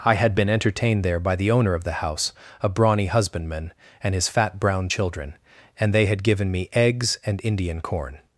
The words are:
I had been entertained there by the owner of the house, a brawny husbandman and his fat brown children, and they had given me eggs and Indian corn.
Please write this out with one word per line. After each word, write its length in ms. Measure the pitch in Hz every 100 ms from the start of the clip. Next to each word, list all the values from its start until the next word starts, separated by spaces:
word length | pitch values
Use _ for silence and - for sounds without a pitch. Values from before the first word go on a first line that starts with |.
I 120 | 117
had 180 | 104 117
been 160 | 101 101
entertained 540 | 107 110 - 117 107
there 160 | 90 85
by 160 | 92
the 160 | 92 98
owner 220 | 120 110
of 100 | 85
the 100 | 85
house, 400 | 80 82 76 - - - -
a 80 | 107
brawny 360 | 98 113 104
husbandman 680 | 95 117 98 87 82 78 85 _ - _
and 120 | 101
his 120 | 95 -
fat 320 | - 107 98
brown 300 | 101 95 92
children, 480 | - 95 82 71 - _ - - -
and 140 | 107
they 140 | 107 104
had 160 | 101
given 280 | 98 98 95
me 180 | 90 92
eggs 460 | 120 120 123 120 -
and 160 | - 98
Indian 380 | 113 101 87 80
corn. 380 | - 90 67 71 _